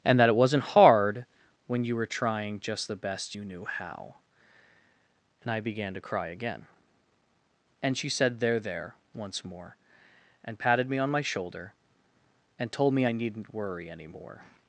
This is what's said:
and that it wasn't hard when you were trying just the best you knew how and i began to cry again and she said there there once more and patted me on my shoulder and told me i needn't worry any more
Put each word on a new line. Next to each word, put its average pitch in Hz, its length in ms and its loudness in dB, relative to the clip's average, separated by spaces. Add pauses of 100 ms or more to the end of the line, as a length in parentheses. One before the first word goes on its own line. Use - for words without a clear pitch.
and 127 160 6
that 117 100 8
it 110 60 4
wasn't 131 280 4
hard 117 600 8 (420)
when 123 180 -2
you 120 100 -4
were 113 100 -2
trying 107 540 -4
just - 300 -8
the 107 80 -6
best 98 400 -8
you 104 100 -10
knew 92 220 -12 (140)
how 69 360 -12 (1300)
and 120 80 -4
i 110 80 -2
began 104 360 -6
to 95 40 -10
cry 90 280 -6
again 90 400 -10 (1160)
and 131 140 -2
she 147 100 -6
said 123 320 0
there 117 200 2
there 87 360 -8 (180)
once 101 300 -10
more 87 320 -14 (720)
and 113 120 -10
patted 123 320 2
me 135 80 -2
on 135 120 0
my 147 120 0
shoulder 90 520 -6 (840)
and 117 140 -4
told 139 220 2
me 131 120 2
i 120 100 2
needn't 110 420 -6
worry 90 340 -8
any 80 180 -14
more - 360 -16 (260)